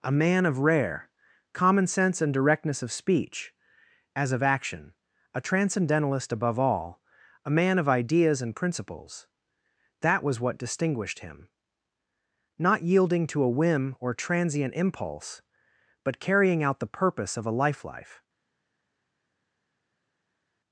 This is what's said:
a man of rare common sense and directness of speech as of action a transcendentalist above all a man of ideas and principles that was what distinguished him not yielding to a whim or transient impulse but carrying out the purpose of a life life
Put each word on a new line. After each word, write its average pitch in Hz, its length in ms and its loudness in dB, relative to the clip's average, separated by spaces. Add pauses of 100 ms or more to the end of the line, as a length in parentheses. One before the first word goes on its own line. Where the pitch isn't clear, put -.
a 139 80 -2
man 175 360 2
of 139 120 0
rare 135 500 0 (440)
common 190 320 4
sense 185 360 0
and 151 120 0
directness 143 480 2
of 120 120 -8
speech - 600 -2 (640)
as 139 160 -2
of 123 100 0
action 131 540 -2 (400)
a 131 60 -4
transcendentalist 151 880 0
above 113 260 -2
all 98 420 -2 (460)
a 147 60 -4
man 180 260 2
of 156 100 0
ideas 139 540 2
and 117 140 -6
principles 92 720 -8 (720)
that 175 240 2
was 131 160 0
what 123 180 -2
distinguished 123 600 -4
him 76 300 -18 (1080)
not 185 240 2
yielding 175 460 2
to 147 160 0
a 127 60 4
whim 135 500 0
or 123 160 -4
transient 151 580 -2
impulse 98 680 -6 (600)
but 131 160 -2
carrying 185 440 2
out 139 160 0
the 117 140 -8
purpose 147 440 -2
of 110 80 -6
a 113 60 -2
life 139 340 0
life - 380 -16 (2500)